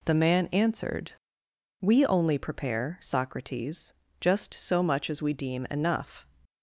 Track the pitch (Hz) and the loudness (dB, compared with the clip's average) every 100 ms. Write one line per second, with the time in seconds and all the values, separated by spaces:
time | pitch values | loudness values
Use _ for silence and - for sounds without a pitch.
0 | - 156 160 180 180 190 226 220 - - | 2 4 4 4 2 2 2 0 -4 -4
1 | - - _ _ _ _ _ _ 185 240 | -8 -18 _ _ _ _ _ _ 2 4
2 | 294 185 165 147 - - 131 113 131 180 | 4 4 2 0 -2 -4 -2 -2 -4 -8
3 | - 131 131 135 - 120 123 170 - _ | -4 -2 -2 -8 -8 -6 -6 -8 -12 _
4 | _ _ 180 196 - - - 175 180 139 | _ _ 2 2 -2 -6 0 2 2 0
5 | - 147 151 135 135 127 131 143 165 151 | -2 -2 -2 -2 -4 -4 -4 0 0 0
6 | - - - _ _ _ | -4 -16 -20 _ _ _